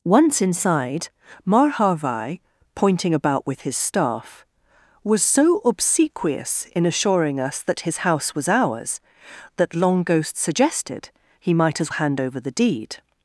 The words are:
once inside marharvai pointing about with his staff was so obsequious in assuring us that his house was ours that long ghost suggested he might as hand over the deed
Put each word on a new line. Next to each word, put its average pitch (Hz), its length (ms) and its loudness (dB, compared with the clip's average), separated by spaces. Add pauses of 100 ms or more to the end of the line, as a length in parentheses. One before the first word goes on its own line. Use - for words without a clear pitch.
once 277 380 4
inside 165 680 -2 (360)
marharvai 180 920 0 (340)
pointing 185 400 2
about 143 320 0
with 135 160 -6
his 135 160 -6
staff - 680 -4 (580)
was 208 180 0
so 339 420 4
obsequious - 1120 -2
in 170 120 2
assuring 165 520 0
us 131 220 -4
that - 200 -4
his 165 160 -4
house 160 360 0
was 151 160 -4
ours 175 500 -2 (580)
that 175 180 0
long 185 260 2
ghost 165 360 0
suggested - 760 -2 (280)
he 180 140 0
might 165 260 2
as 160 120 -4
hand 139 320 -2
over 131 200 -4
the 135 120 -8
deed 143 460 -2 (280)